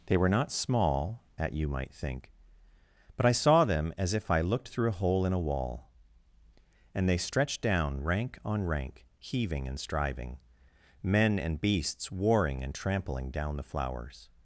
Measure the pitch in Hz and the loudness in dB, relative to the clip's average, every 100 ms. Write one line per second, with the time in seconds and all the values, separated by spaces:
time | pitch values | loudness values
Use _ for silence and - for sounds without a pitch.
0 | - 92 92 104 147 - - 123 85 69 | 2 4 6 4 0 -4 0 2 2 2
1 | 80 117 _ - 80 76 76 67 65 - | -2 -8 _ -4 -4 -2 -2 -2 -6 -6
2 | 71 65 - - - - - - _ _ | -6 -6 -12 -20 -20 -20 -20 -20 _ _
3 | - - 120 120 147 160 135 78 80 87 | -18 0 2 4 6 6 6 2 0 -2
4 | 92 107 - 85 85 123 - - 117 92 | -2 -2 2 2 2 -2 -4 -2 -2 0
5 | 92 92 92 92 80 69 64 58 - - | 0 2 2 0 0 -2 -4 -8 -14 -20
6 | - - _ - - - _ _ _ 98 | -20 -20 _ -20 -20 -20 _ _ _ 0
7 | 92 90 - 131 143 - 117 92 73 69 | 2 2 0 0 0 0 0 2 0 -2
8 | 76 92 123 - 107 107 90 76 65 - | -2 -2 -2 -8 -4 -2 0 -2 -4 -12
9 | - _ - 131 104 73 65 67 - 78 | -20 _ -6 -4 -2 -2 -4 -6 -4 -2
10 | 71 58 62 64 _ _ - _ _ _ | -2 -4 -8 -12 _ _ -20 _ _ _
11 | 92 107 110 101 78 78 104 98 71 - | 0 4 4 2 0 0 2 2 0 -8
12 | - 92 101 113 80 67 65 - 95 98 | -10 -2 2 4 2 -2 -6 -4 -2 -2
13 | - 65 65 73 76 73 - 76 65 62 | -2 -6 -4 -4 -4 -6 -6 -6 -4 -6
14 | 58 - - - | -12 -16 -20 -20